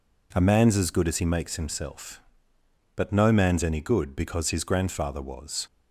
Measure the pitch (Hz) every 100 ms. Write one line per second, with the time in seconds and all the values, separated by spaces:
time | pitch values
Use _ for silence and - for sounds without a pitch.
0 | _ _ _ 95 90 107 117 101 87 92
1 | 82 - 85 85 80 - 78 - 71 -
2 | - - _ _ _ _ _ _ _ -
3 | 92 98 107 110 92 87 82 78 - 110
4 | 71 69 82 85 82 82 - 92 95 -
5 | 73 71 67 64 71 - - _ _